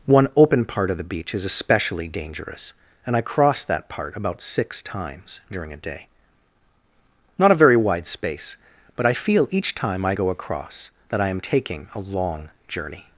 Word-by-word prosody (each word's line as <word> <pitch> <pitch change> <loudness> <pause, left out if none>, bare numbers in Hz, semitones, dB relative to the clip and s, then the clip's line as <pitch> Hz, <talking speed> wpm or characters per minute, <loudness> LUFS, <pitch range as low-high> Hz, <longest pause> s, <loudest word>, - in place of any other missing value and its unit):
One 135 0 +7
open 150 -6 +7
part 95 -4 -2
of 90 - -4
the 90 - -7
beach 85 0 -8
is 100 -2 -3
especially 85 -2 +2
dangerous, 80 -1 -9 0.3
and 120 - -1
I 115 - +3
cross 145 +3 +3
that - - -3
part - - -8
about - - -5
six - - +1
times - - -10
during 85 -4 -9
a 75 - -13
day - - -11 1.3
not 195 +1 +9
a - - +8
very 155 -6 +8
wide 100 -8 +2
space, - - -3 0.4
but 125 - -3
I 120 - +5
feel 210 - +2
each 190 +1 0
time 95 0 -3
I 95 - +1
go 95 -1 0
across 90 - -6 0.2
that 105 - -2
I 100 - +1
am 95 0 -4
taking 130 +8 -2
a 105 - -7
long 90 -5 -5 0.2
journey. - - -8
100 Hz, 180 wpm, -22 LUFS, 90-130 Hz, 1.3 s, not